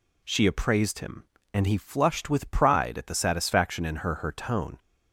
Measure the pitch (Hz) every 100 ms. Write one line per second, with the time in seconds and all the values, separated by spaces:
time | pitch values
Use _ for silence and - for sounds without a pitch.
0 | _ _ - - 101 - - 107 107 -
1 | - - - _ _ 101 98 104 - 139
2 | 156 - - 143 - - 143 147 60 -
3 | - 87 95 85 - 98 87 - 82 78
4 | 87 78 80 - - 113 67 - _ _
5 | _